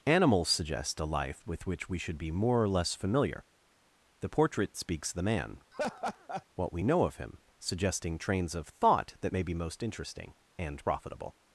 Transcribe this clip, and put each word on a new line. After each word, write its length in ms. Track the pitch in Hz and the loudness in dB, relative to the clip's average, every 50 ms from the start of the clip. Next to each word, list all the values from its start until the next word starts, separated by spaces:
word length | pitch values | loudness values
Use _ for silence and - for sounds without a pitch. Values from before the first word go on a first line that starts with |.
| _ | _
Animals 420 | 139 156 185 190 147 104 90 80 - | 4 6 6 8 8 8 6 6 2
suggest 500 | - - 85 76 76 57 - - - - | 0 0 0 -2 -2 -4 -4 -6 -4 -4
a 60 | 80 | -4
life 380 | 78 78 71 69 67 - - - | -2 0 -2 -2 -4 -8 -10 -8
with 220 | - 82 - - | -8 -8 -6 -4
which 200 | 95 87 - - | -6 -4 -4 -4
we 120 | - 92 82 | -6 -6 -6
should 180 | - - 85 | -4 -6 -6
be 140 | 73 82 80 | -6 -4 -2
more 280 | 80 92 107 120 123 120 | 0 0 2 4 4 4
or 100 | 110 101 | 4 4
less 260 | 95 90 85 - - | 4 4 2 2 -2
familiar. 500 | - - 92 110 143 131 82 - - - _ _ _ _ _ _ _ _ _ _ _ _ _ _ _ | -2 -2 2 2 2 2 2 -2 -8 -14 _ _ _ _ _ _ _ _ _ _ _ _ _ _ _
The 80 | - - | -8 -2
portrait 460 | - - 156 160 - - 101 - - | 2 4 4 4 4 0 -2 -2 -2
speaks 360 | - - - 87 76 - - | -10 -4 -4 -4 -4 -4 -6
the 100 | - 87 | -4 -2
man, 380 | 90 104 113 90 58 55 52 - _ _ - - 605 254 - - - - - - - - - 190 - _ _ | 0 2 0 0 -2 -4 -10 -14 _ _ -8 -6 -6 -6 -4 -4 -8 -8 -8 -8 -14 -10 -10 -10 -10 _ _
what 180 | - 90 - - | -4 -4 -2 -2
we 100 | 85 | 0
know 220 | 87 123 160 180 120 | 2 2 4 4 2
of 140 | 76 - - | 2 0 -6
him, 200 | 64 - - - _ _ _ _ | -12 -12 -12 -18 _ _ _ _
suggesting 580 | - - 98 85 98 95 - - - 87 82 80 | -6 -6 -2 0 0 0 0 0 -4 -4 -4 -2
trains 380 | - - 98 92 90 82 - | 0 0 2 2 0 -2 -4
of 100 | 85 78 | -6 -8
thought 480 | - _ _ 233 226 180 - - - - - | -10 _ _ 6 6 6 6 2 -6 -10 -6
that 140 | - 98 | -4 -2
may 120 | - 92 90 | 0 0 0
be 100 | 85 85 | 0 -2
most 300 | 85 85 82 - - 117 | -4 -4 -6 -6 -4 -6
interesting 520 | 110 - - 73 - - 85 85 - - _ _ _ _ | -6 -4 -6 -10 -10 -10 -12 -14 -14 -18 _ _ _ _
and 280 | - 90 76 71 71 | -8 -6 -6 -6 -4
profitable. 540 | - - 76 71 - - - - - - - _ _ _ | -2 -2 -2 -2 -4 -12 -12 -10 -12 -12 -14 _ _ _